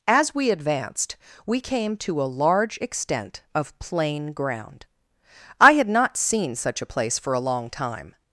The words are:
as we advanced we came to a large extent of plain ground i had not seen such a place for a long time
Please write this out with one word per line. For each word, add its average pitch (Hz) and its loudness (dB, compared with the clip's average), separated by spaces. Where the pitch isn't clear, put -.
as 277 2
we 277 0
advanced 147 -2
we 247 0
came 220 -2
to 156 -2
a 135 -2
large 185 2
extent - -6
of - -4
plain 151 -4
ground 135 -6
i 269 12
had 277 2
not 233 2
seen 180 -2
such - -4
a 123 -8
place 117 -4
for 135 -4
a 123 0
long 123 -4
time 110 -8